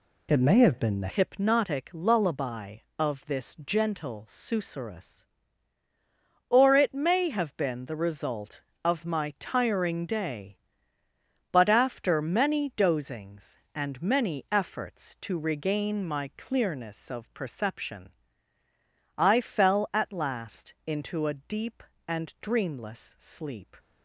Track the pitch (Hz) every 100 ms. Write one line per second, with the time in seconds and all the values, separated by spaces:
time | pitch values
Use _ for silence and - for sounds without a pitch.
0 | _ _ - 143 127 214 226 120 113 101
1 | 95 - 185 - 202 233 196 139 - 165
2 | 185 233 196 139 131 113 101 104 _ -
3 | 151 139 - 139 - - 143 208 220 202
4 | 143 107 110 - - 226 - 143 117 87
5 | - - _ _ _ _ _ _ _ _
6 | _ _ _ _ _ 247 269 277 294 269
7 | 311 370 359 214 156 - 139 123 127 156
8 | 170 151 139 110 104 - _ _ 170 170
9 | 165 165 151 - - 254 240 196 175 170
10 | 170 220 175 113 95 101 _ _ _ _
11 | _ _ _ _ _ 180 180 220 254 -
12 | - 156 156 196 294 302 285 - 190 156
13 | 139 120 98 101 - - _ 156 143 127
14 | 170 269 214 143 - 208 - - 92 -
15 | - - - 175 156 151 185 208 208 208
16 | 180 147 139 - - 262 208 143 113 -
17 | - 123 - - 131 - 196 - - 101
18 | 95 _ _ _ _ _ _ _ _ _
19 | _ - 175 233 - - 190 202 214 208
20 | 202 185 147 120 113 - - _ - 151
21 | 143 165 151 143 _ 214 226 _ - _
22 | - 165 165 - 202 240 185 135 110 117
23 | - - - - 151 113 87 - _ _